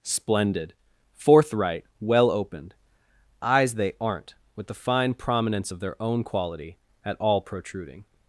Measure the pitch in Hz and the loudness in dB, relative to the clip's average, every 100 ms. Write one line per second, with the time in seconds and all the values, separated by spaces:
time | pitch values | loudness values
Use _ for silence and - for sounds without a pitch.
0 | - - - 104 104 87 80 _ _ _ | -6 -6 0 2 2 -2 -8 _ _ _
1 | _ _ - 151 151 107 92 82 _ _ | _ _ 6 6 6 -2 -2 -4 _ _
2 | 107 117 120 104 95 78 78 _ _ _ | 2 4 6 2 -4 -10 -16 _ _ _
3 | _ _ _ _ 113 135 131 110 98 - | _ _ _ _ 0 2 2 0 -4 -2
4 | 113 87 - _ _ - 101 - - 127 | -6 -6 -10 _ _ -16 -12 -8 -2 0
5 | 127 123 - 120 113 104 - 90 95 - | 0 -2 -2 0 0 -2 -6 -8 -8 -6
6 | 113 120 113 101 87 82 80 101 _ _ | -4 -2 -2 -4 -4 -8 -14 -18 _ _
7 | 104 98 107 101 - 95 - 95 78 71 | -10 -2 2 0 0 -12 -10 -12 -12 -16
8 | - _ | -20 _